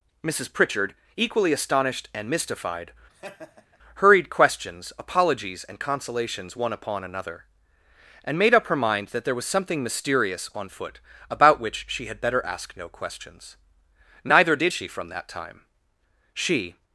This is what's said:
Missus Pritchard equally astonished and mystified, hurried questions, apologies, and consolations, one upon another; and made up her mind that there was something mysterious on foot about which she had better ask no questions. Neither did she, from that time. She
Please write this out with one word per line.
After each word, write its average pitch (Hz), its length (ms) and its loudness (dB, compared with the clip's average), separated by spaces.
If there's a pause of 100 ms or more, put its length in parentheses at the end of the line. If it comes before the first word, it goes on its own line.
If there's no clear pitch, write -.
(240)
Missus 156 240 -4
Pritchard - 480 0 (220)
equally 208 360 0
astonished 135 600 -2
and 107 160 -8
mystified, 90 640 -6 (1040)
hurried 190 340 6
questions, 90 680 2
apologies, 123 680 0
and - 160 -16
consolations, 120 760 -6
one 117 160 -2
upon 101 320 -6
another; 90 420 -10 (760)
and 139 140 -4
made 220 160 4
up 220 140 4
her 170 80 0
mind 107 320 0
that 120 160 -6
there 131 100 0
was 120 120 -4
something 185 360 -2
mysterious 117 720 -2
on 98 140 -8
foot - 320 -12 (300)
about 151 300 8
which 110 280 -6
she 117 200 -8
had 107 120 -10
better 123 240 0
ask 90 320 -10
no 87 140 -12
questions. - 680 -12 (720)
Neither 160 300 6
did 160 180 0
she, 92 160 -8
from 85 220 -10
that 85 180 -10
time. - 380 -12 (680)
She 101 400 -2 (220)